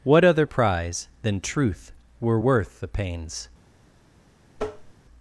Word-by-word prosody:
What 150 +6 +7
other 160 -4 +7
prize 85 - 0
than 100 -3 -1
truth 125 - -2 0.3
were 115 -1 +2
worth 115 -3 +1
the 95 - -8
pains? 85 -7 -7
100 Hz, 105 wpm, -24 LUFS, 85-130 Hz, 0.3 s, What